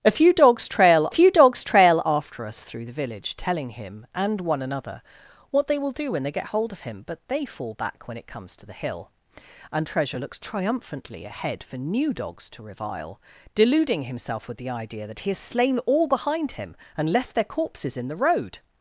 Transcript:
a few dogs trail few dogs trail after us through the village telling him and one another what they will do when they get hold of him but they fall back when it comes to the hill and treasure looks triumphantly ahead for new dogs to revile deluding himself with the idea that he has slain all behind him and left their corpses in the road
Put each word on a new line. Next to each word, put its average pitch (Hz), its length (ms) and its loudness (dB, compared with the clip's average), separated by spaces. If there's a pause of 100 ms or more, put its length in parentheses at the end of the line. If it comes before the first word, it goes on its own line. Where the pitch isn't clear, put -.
a 220 80 6
few 339 220 6
dogs 269 340 6
trail 165 420 6
few 370 200 6
dogs 277 320 6
trail 175 420 6
after 147 400 -2
us 104 140 -6
through 117 260 -10
the 120 60 -12
village 120 440 -6
telling 156 340 -4
him 107 440 -12
and 202 260 -2
one 156 220 0
another 127 400 -8 (480)
what 277 160 2
they 294 100 2
will 277 140 -2
do 277 220 -6
when 147 100 -2
they 139 80 -2
get - 180 -6
hold 220 240 -2
of 190 100 -14
him 104 260 -10
but 170 180 -8
they 277 200 -4
fall 113 280 -10
back - 320 -8
when 117 100 -10
it - 120 -14
comes 95 280 -12
to - 100 -20
the 98 120 -16
hill 98 320 -8 (600)
and 156 160 -4
treasure 139 380 -4
looks - 180 -10
triumphantly 185 840 -6
ahead 110 400 -8
for - 120 -12
new 214 360 -2
dogs 87 380 -8
to - 120 -18
revile 98 580 -10 (340)
deluding 240 480 2
himself 120 440 -6
with 113 100 -10
the 123 120 -10
idea 110 360 -8
that 107 220 -10
he 196 40 -2
has 190 80 0
slain 247 400 2
all 302 280 2
behind 294 460 -2
him 90 240 -10 (200)
and 156 140 0
left - 240 0
their 220 80 2
corpses - 540 -4
in 123 100 -6
the 147 80 -6
road 202 440 -2 (220)